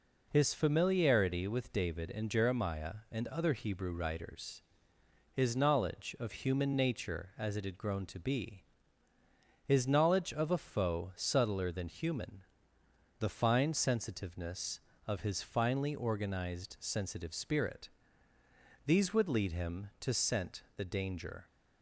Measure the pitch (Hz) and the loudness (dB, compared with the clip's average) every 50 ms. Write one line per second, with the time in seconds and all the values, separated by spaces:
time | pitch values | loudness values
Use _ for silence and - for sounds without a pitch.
0 | _ _ _ _ _ _ - 147 143 - - - - 147 147 160 175 190 190 185 | _ _ _ _ _ _ 2 2 4 4 0 2 2 4 4 4 4 4 4 4
1 | 170 143 123 110 98 90 87 87 92 98 113 127 - - - 104 90 85 80 85 | 6 6 6 6 6 4 2 0 -2 0 -2 -4 -4 -2 0 0 0 0 0 -4
2 | 82 - - 107 110 107 - 113 113 123 127 120 104 87 80 78 78 80 95 107 | -6 -4 -4 -4 -4 0 2 2 4 4 2 2 0 -2 -2 -4 -6 -6 -8 -10
3 | - - - 110 117 107 117 160 160 170 131 - - 104 98 90 95 90 87 85 | -14 -8 -6 -6 -6 -4 -4 0 0 0 0 0 -2 -4 -2 -2 -2 -4 -2 -2
4 | 85 80 80 85 - - - - - - - - _ _ _ _ _ _ _ _ | -2 -2 -2 -4 -6 -10 -12 -12 -12 -14 -14 -16 _ _ _ _ _ _ _ _
5 | _ _ _ _ _ _ _ - 131 120 117 127 139 147 151 127 95 87 - - | _ _ _ _ _ _ _ 0 0 0 2 2 4 4 4 4 2 0 -4 -6
6 | - - - - 120 110 - - - 131 131 139 139 139 139 135 131 127 117 - | -10 -12 -8 -6 -6 -8 -6 -2 0 0 2 2 2 2 2 2 2 2 0 -2
7 | - - 82 82 82 90 - - 110 107 101 104 95 98 92 - - 104 98 98 | -4 -4 -4 -6 -6 -10 -8 -6 -4 -2 -2 -2 -4 -6 -8 -4 -2 -2 -2 -2
8 | 95 - - 92 85 127 139 123 92 - 101 95 _ _ _ _ _ _ _ _ | -4 -6 -10 -6 -4 -2 -2 -2 -4 -6 -10 -18 _ _ _ _ _ _ _ _
9 | _ _ _ _ _ _ _ _ _ _ _ _ _ - 139 135 123 131 139 147 | _ _ _ _ _ _ _ _ _ _ _ _ _ 4 4 4 6 4 4 6
10 | 156 170 180 190 175 - - 147 156 156 180 160 - - - 107 95 87 85 85 | 6 6 4 4 0 -2 -2 -2 0 0 0 -2 -2 -4 0 0 2 2 2 0
11 | 87 90 - - - - - 139 120 107 101 95 92 90 82 92 87 82 - - | -4 -6 -8 -6 -4 2 2 2 4 4 2 0 0 -2 -2 -4 -6 -6 -6 -4
12 | - 165 165 123 90 - - 98 - _ _ _ _ _ _ _ _ _ _ _ | -4 -2 -2 -2 -6 -8 -10 -18 -20 _ _ _ _ _ _ _ _ _ _ _
13 | _ _ _ _ 113 98 - - 120 113 120 123 139 160 156 - - 139 123 113 | _ _ _ _ -4 -4 0 2 2 4 6 4 4 2 0 0 2 2 0 0
14 | - - 98 - - 87 - 90 87 85 90 - - - - - _ _ _ _ | -2 -6 -8 -6 -8 -8 -6 -6 -6 -6 -6 -6 -8 -8 -8 -10 _ _ _ _
15 | _ - 104 98 - 107 95 - - - - 120 117 120 131 139 139 147 151 - | _ -4 -4 -2 -2 -4 -4 -4 -8 -2 0 2 2 2 2 0 -2 -2 -4 -2
16 | 120 117 110 101 104 98 98 92 90 90 87 87 90 - - - - - - 110 | -2 -2 0 0 0 -2 0 -2 -2 -2 -4 -6 -8 -10 -14 -10 -8 -4 -2 -2
17 | 98 92 - 87 85 80 - - - _ 151 151 120 - - - - - _ _ | -2 -2 -6 -6 -8 -6 -8 -8 -4 _ 0 0 0 -2 -4 -10 -18 -20 _ _
18 | _ _ _ _ _ _ _ _ _ _ _ - - - - _ _ 135 160 196 | _ _ _ _ _ _ _ _ _ _ _ -20 -20 -20 -20 _ _ 4 4 4
19 | 196 180 - 220 214 180 131 110 101 92 80 87 87 85 85 92 101 101 _ _ | 4 2 2 2 2 4 2 2 2 2 0 -2 -2 -2 -2 -4 -8 -10 _ _
20 | - 135 117 - - - - 104 90 - - - - _ _ - 101 90 - 98 | -4 -2 0 0 0 0 0 -2 -2 -4 -10 -16 -18 _ _ -8 -6 -4 -2 -2
21 | 95 95 92 87 87 85 82 85 - _ _ _ _ _ _ _ | -2 -2 -4 -6 -6 -8 -10 -10 -16 _ _ _ _ _ _ _